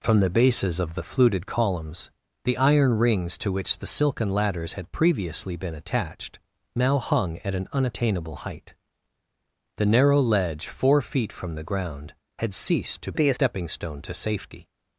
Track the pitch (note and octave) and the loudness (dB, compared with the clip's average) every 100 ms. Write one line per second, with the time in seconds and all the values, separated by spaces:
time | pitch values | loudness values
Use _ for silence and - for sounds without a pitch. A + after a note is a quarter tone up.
0 | - G#2+ F#2+ G2+ B2+ - F#2+ E2+ E2+ F2 | 4 4 4 4 4 4 0 0 -2 -4
1 | - - A#2+ G2 - - A2 F2 D#2 - | -6 4 4 4 -2 -2 0 0 -6 -10
2 | - _ _ _ - A2+ C3+ D3 C3+ A2 | -12 _ _ _ -4 0 4 4 4 4
3 | A#2+ G#2 F2 - G#2 F#2+ F#2 - G2+ - | 2 2 -2 -4 -2 -2 -2 -4 -2 0
4 | D3 - G#2 G2 G#2 F2+ E2 - F2+ - | 0 0 0 0 0 0 -4 -4 -8 2
5 | E3+ C3+ F2 - G2 F2+ F#2 D#2+ - A#2+ | 2 2 -2 -4 -4 -4 -4 -6 -4 -4
6 | E2+ - - - _ _ _ A#2+ B2+ C#3 | -4 -8 -14 -14 _ _ _ -2 0 0
7 | - C#3 F2+ D#2 G2 F#2+ F#2 C#3 B2+ - | 0 0 0 -4 -4 -4 -2 -2 -2 0
8 | A#2 F#2 D#2+ D#2 G2+ E2 - _ _ _ | 0 0 -4 -8 -8 -10 -14 _ _ _
9 | _ _ _ _ _ _ _ - G#2 A#2 | _ _ _ _ _ _ _ -2 2 4
10 | C#3+ C#3+ B2 G#2 F2+ D#2+ - - C3 C#3+ | 4 4 2 2 0 -4 -10 0 2 2
11 | - C3+ A2 - E2+ D#2 D#2 G2 F2 D2 | 0 -2 -2 -6 -8 -6 -4 -4 -4 -6
12 | D2+ - _ - A2+ - - D#3 - - | -12 -16 _ -6 -4 0 0 0 0 -6
13 | - F2 C#3+ B2+ C3 F#2+ E2+ - E2+ D2 | -4 0 0 2 0 0 -6 -4 -6 -8
14 | - F2 A2 G#2+ - - - _ _ | -4 -2 -2 -2 -6 -18 -20 _ _